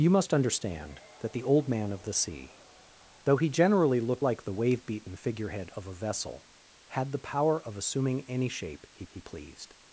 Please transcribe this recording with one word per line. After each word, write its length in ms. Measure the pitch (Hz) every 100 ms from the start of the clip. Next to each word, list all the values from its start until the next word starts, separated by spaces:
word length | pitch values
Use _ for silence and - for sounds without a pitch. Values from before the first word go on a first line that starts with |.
You 80 | 160
must 240 | 190 170
understand 640 | 151 127 - 104 80 73 - - -
that 140 | 113
the 100 | 120
Old 260 | 127 147 131
Man 220 | 113 107
of 140 | 98
the 80 | 107
Sea, 400 | - - 73 65 - - - - - - -
though 120 | - 135
he 120 | 160
generally 500 | 135 180 202 156 123
looked 260 | 117 123
like 240 | 135 113
the 80 | -
wave 340 | 98 120 123 -
beaten 300 | 107 - 90
figurehead 560 | 123 110 104 101 87
of 140 | - 95
a 40 |
vessel, 540 | 90 107 104 - 62 - - - - -
had 200 | - 135
the 80 | 139
power 420 | - 143 156 156
of 160 | 117 101
assuming 460 | - 135 131 131 139
any 180 | 127 127
shape 380 | - 87 73 -
he 120 | - 92
he 120 | 98
pleased. 560 | - 82 73 69 - - -